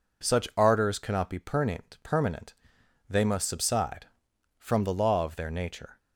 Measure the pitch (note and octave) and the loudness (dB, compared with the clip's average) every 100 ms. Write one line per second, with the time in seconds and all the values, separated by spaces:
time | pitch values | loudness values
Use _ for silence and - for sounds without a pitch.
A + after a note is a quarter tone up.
0 | _ _ - B2 - - G#2+ A2 G#2 G2 | _ _ 0 0 0 4 4 6 2 -2
1 | - G2+ F2+ F2+ - C#3+ C3+ E2+ _ - | -2 -2 -2 -6 -4 -2 -2 -4 _ -20
2 | - D#3+ B2+ D#2+ - _ _ _ _ _ | -2 0 0 -4 -12 _ _ _ _ _
3 | _ G2+ G#2+ G2 - E2+ - A#2 E2+ - | _ 2 2 0 -4 -4 -2 0 -2 -6
4 | - _ _ _ _ _ - A2+ F#2+ F#2 | -18 _ _ _ _ _ -2 0 0 0
5 | A2 G2 E2 D#2+ D#2+ E2+ F2 - - - | 2 2 0 -6 -6 -6 -6 -8 -18 -20
6 | _ | _